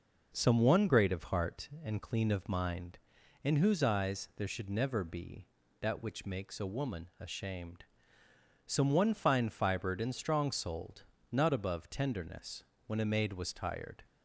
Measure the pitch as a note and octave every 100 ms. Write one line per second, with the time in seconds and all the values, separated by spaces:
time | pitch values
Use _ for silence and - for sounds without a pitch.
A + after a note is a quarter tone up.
0 | _ _ _ - - A#2 A#2+ F3+ G3+ B2
1 | G2 F2 - F2+ E2+ - - D3+ D#3 G#2+
2 | - A2+ A2 G2+ - F#2 F2+ F2 F2 -
3 | _ _ - _ C#3 D3 G3+ F#3 C3 G2+
4 | G2 G2 - - G2+ - G2 G2+ C3+ A#2+
5 | E2+ - F2 F2 - _ _ _ G#2+ G#2+
6 | A2+ - G2+ F#2+ G2 - F#2+ G#2+ C#3+ E2+
7 | E2+ _ F2 - G2 F#2 E2+ F2 - _
8 | _ _ _ _ _ _ - - C#3 D3
9 | G#3+ G#3 D#3+ C3 A2+ - G2 F#2 F#2 F#2
10 | A#2 B2 - D3+ C#3+ - F#2 E2 F2+ -
11 | - _ _ A#2+ D#3+ C3 F#2+ E2+ - -
12 | C#3 G#2 E2 - - - _ _ - A2
13 | G#2+ G#2+ G#2+ F#2 F2+ - F2+ E2+ E2 -
14 | - _